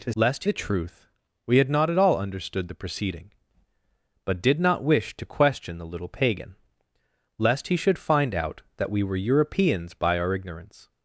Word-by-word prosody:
To 120 - -5
lest 120 +5 +2
the 205 +1 +1
truth, 90 -5 -5 0.4
we 125 +2 +6
had 135 -1 +6
not 150 +3 +2
at 170 - -1
all 190 -2 +6
understood 95 -2 -5
the 90 - -12
proceeding, 95 -1 -6 0.9
but 95 -2 -3
did 140 - +3
not 180 -5 +2
wish 155 +1 +2
to - - -10
question 135 - +1
the 85 - -11
little 85 +1 -9
pagan, 115 -8 -1 0.9
lest 120 +5 +2
he 180 - +2
should 185 +2 +2
find 145 - +1
out 80 -2 -4
that - - -4
we 105 -1 0
were 95 -1 -2
Europeans 135 - +1
by 85 0 +1
our 90 +2 0
ignorance. 90 -3 -13
105 Hz, 180 wpm, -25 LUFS, 90-145 Hz, 0.9 s, we